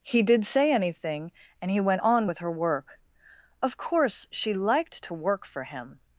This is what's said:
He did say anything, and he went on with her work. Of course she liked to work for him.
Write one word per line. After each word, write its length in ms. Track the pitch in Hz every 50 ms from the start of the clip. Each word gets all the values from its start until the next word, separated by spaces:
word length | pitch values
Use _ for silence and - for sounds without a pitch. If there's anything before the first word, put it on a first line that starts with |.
| _
He 180 | - - 233 214
did 220 | 208 233 226 208
say 260 | - - 269 285 311
anything, 600 | 285 220 185 175 165 - - 160 151 147 156 170 _ - - - _ _
and 80 | - 185
he 100 | 196 202
went 220 | 196 196 190 185
on 300 | - 226 240 233 220
with 120 | 190 165 -
her 140 | 175 170
work. 480 | 165 160 170 170 151 135 - - - _ _ _ _ _ _ - - - _ _ _ _
Of 140 | - 262 -
course 500 | - - - 339 330 294 226 - - - _
she 240 | - - - 220 208
liked 500 | 190 196 208 240 311 339 - - -
to 120 | - - 175
work 300 | 165 156 185 202 190 -
for 200 | - - 139 127
him. 360 | - 151 131 120 135 - - _ _ _